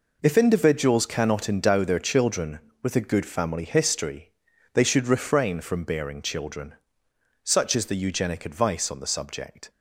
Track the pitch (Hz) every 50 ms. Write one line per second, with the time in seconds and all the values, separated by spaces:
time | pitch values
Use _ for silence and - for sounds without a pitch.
0 | _ _ _ _ - 156 147 226 233 233 220 180 - 156 147 147 - 131 117 117
1 | - - - 123 113 110 107 101 - - 101 95 - 107 98 98 95 87 90 82
2 | - - - 135 123 120 - 92 82 78 76 73 _ _ _ _ - 127 - 127
3 | 107 - 107 101 - - - - 87 82 80 85 85 - - 160 156 - - -
4 | 85 76 69 71 - _ _ _ _ _ _ _ _ _ _ 120 127 - - 139
5 | 123 123 127 127 - - - 147 131 101 87 82 - - 92 87 82 - 82 78
6 | 73 71 71 73 76 - - 82 73 76 - 73 71 71 - _ _ _ _ _
7 | _ _ _ _ _ _ _ _ _ - - 190 - - - 123 104 - 104 95
8 | 92 95 90 - 95 87 82 80 - 85 73 - 117 110 85 78 - - 71 69
9 | 67 - - 76 69 - - - 65 65 _ _ - - _ _